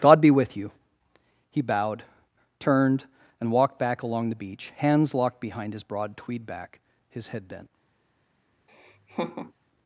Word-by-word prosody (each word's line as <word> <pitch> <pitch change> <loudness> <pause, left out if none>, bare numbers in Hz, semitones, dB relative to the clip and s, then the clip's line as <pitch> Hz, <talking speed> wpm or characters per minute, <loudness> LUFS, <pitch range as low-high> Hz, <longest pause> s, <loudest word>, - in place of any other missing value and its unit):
"God 150 +2 +11
be 155 -1 +9
with 135 -6 +3
you!" 100 +1 -8 0.8
He 150 - 0
bowed, 105 -4 -2 0.5
turned 135 -1 +3 0.3
and 115 0 -2
walked 135 +3 +4
back 125 -2 -1
along 115 -2 -2
the 115 - -4
beach, 100 -2 -13
hands 150 0 +3
locked 125 -1 0
behind 105 -2 -8
his 110 -1 -11
broad 105 0 -7
tweed 120 -2 -9
back, - - -13 0.3
his 115 -3 -11
head 110 -6 -11
bent. - - -16
120 Hz, 140 wpm, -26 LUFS, 105-135 Hz, 0.8 s, God